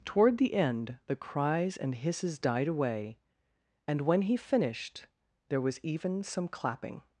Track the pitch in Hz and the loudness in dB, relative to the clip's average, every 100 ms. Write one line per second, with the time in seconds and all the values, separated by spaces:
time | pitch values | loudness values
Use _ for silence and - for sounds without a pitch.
0 | - 196 226 233 269 202 147 117 117 120 | 0 6 6 6 2 4 2 0 -4 -10
1 | - 139 - 147 143 160 185 - 135 120 | -6 -6 -4 -2 0 0 -2 -2 -4 -2
2 | 151 170 180 151 135 120 147 156 131 110 | -2 -2 -4 -2 0 0 0 0 0 -2
3 | 107 113 _ _ _ _ _ _ - 143 | -6 -12 _ _ _ _ _ _ -4 0
4 | 143 180 196 240 - 254 135 113 - - | 4 4 4 0 2 2 2 -2 -12 -14
5 | - _ _ _ _ 139 131 127 160 156 | -20 _ _ _ _ 0 0 -2 -6 -4
6 | 180 185 190 - 175 - 131 117 - 139 | -2 -4 -4 -6 -6 -4 -4 -4 -10 -12
7 | _ _ | _ _